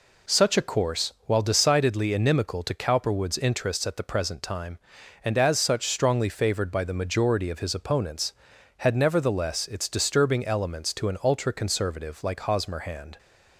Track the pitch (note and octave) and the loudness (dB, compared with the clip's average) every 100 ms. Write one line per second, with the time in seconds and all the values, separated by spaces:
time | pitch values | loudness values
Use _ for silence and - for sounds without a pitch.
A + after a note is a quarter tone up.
0 | _ _ - - G3+ - - A2 E2+ D#2+ | _ _ -2 4 6 4 0 0 0 -2
1 | - _ - A2 G#2+ G#2+ D3 D3 C3+ G#2+ | -6 _ 0 2 4 4 4 4 4 0
2 | G#2+ G2+ A#2+ D3+ A2 F2+ - - - B2 | 0 2 4 2 0 -6 -6 -4 0 2
3 | A2+ G2+ F#2 - B2+ A#2+ G2 F2+ G#2 - | 2 0 -2 0 0 0 -2 -4 -6 -6
4 | - G#2+ F#2 E2 - F#2 E2+ E2+ _ - | -4 -2 -2 -6 -8 -6 -8 -12 _ -20
5 | - - A2+ A2+ C3+ D3+ - A#2+ - - | -20 -8 -2 2 2 2 0 0 -2 2
6 | C3 B2 G#2+ - A2 G2+ F#2+ F#2+ F#2 F#2 | 2 4 0 2 0 0 -2 -2 -2 -4
7 | F#2 A2 A#2+ A2 F2+ E2 F#2+ F#2 - D3 | -2 2 2 2 -2 -4 -6 -6 -2 -2
8 | F2+ D2+ - _ - - - _ B2+ A#2+ | -2 -6 -8 _ -20 -20 -20 _ 0 4
9 | D3 E3+ C3+ G2 E2 - - G#2 - A2 | 2 2 0 0 -2 -4 -6 -6 -4 -2
10 | - C#3+ C#3+ B2+ A2+ G#2+ F#2 E2 D#2+ - | 0 2 4 2 0 0 -2 -4 -6 -2
11 | G#2 F2+ B2+ C#3 - - G#2 - F#2+ D#2 | -2 2 2 2 -2 -2 -4 0 -2 -2
12 | D#2 D2+ F#2+ F#2 - G#2 - E2 - D#2 | -10 -6 -6 -4 -2 -2 -2 -8 -8 -10
13 | D2 D#2 _ _ _ | -12 -18 _ _ _